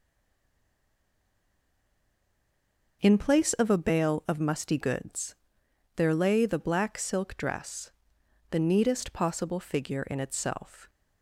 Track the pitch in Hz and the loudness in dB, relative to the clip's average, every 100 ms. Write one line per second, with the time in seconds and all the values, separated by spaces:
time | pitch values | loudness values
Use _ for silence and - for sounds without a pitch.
0 | _ _ _ _ _ _ _ _ _ _ | _ _ _ _ _ _ _ _ _ _
1 | _ _ _ _ _ _ _ _ _ _ | _ _ _ _ _ _ _ _ _ _
2 | _ _ _ _ _ _ _ _ _ _ | _ _ _ _ _ _ _ _ _ _
3 | 202 208 - 294 311 - 220 190 160 165 | 6 6 6 4 4 0 2 2 4 2
4 | 156 151 - 156 151 156 - 147 131 - | 2 0 -2 -2 -2 -2 -2 -2 0 -4
5 | - - - - _ _ _ _ _ - | -6 -12 -12 -14 _ _ _ _ _ -2
6 | 165 160 185 214 226 160 165 170 214 - | 0 2 2 2 2 0 0 0 -2 -6
7 | - 190 190 - 143 - - - - _ | -4 -4 -4 -6 -6 -6 -10 -14 -16 _
8 | _ _ _ _ _ 165 160 190 226 254 | _ _ _ _ _ -2 2 4 2 -2
9 | - - 170 - 170 180 - 147 131 135 | -6 -4 -4 -4 -6 -6 -4 -4 -4 -6
10 | - 139 135 - 131 - - - - _ | -4 -6 -6 -6 -6 -6 -12 -20 -20 _
11 | _ _ | _ _